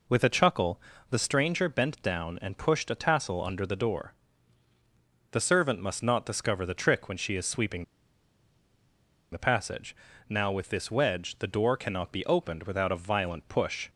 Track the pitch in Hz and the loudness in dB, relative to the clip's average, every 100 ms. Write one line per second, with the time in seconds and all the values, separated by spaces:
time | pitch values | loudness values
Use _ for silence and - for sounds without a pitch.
0 | _ 123 127 - 180 - 90 87 - - | _ 4 4 6 4 4 -2 -2 -12 -20
1 | - 123 - 139 156 175 180 123 135 - | -4 -2 2 2 2 0 0 0 -2 0
2 | - 87 82 87 98 95 - 156 - 117 | -2 -2 -4 -6 -8 -2 0 0 0 -2
3 | - 156 - 90 92 95 95 95 117 87 | 2 2 0 -4 -2 -4 -2 0 0 -2
4 | - _ _ _ _ _ _ _ _ _ | -8 _ _ _ _ _ _ _ _ _
5 | _ _ _ 120 - 180 147 107 95 - | _ _ _ -2 4 4 4 0 -4 -2
6 | 117 120 - 104 - 98 90 92 - 131 | 0 0 0 -4 -2 -2 -2 0 2 2
7 | - 92 - 95 - - 107 92 85 _ | -2 -8 -4 -2 -2 -2 -2 -4 -10 _
8 | _ _ _ _ _ _ _ _ _ _ | _ _ _ _ _ _ _ _ _ _
9 | _ _ _ - - 117 - - - - | _ _ _ -2 0 0 -2 -10 -12 -18
10 | - - - 107 101 98 - 95 - 113 | -20 -20 -4 0 2 0 -2 -4 -2 0
11 | 139 90 87 - 98 107 113 131 - 92 | 0 0 -6 -6 -2 2 2 2 -2 -4
12 | 87 92 - 175 - 80 85 98 95 90 | -4 -4 0 0 0 -8 -4 0 0 0
13 | 90 104 90 82 - - 87 - - | 0 0 0 -6 -4 -2 -2 -4 -10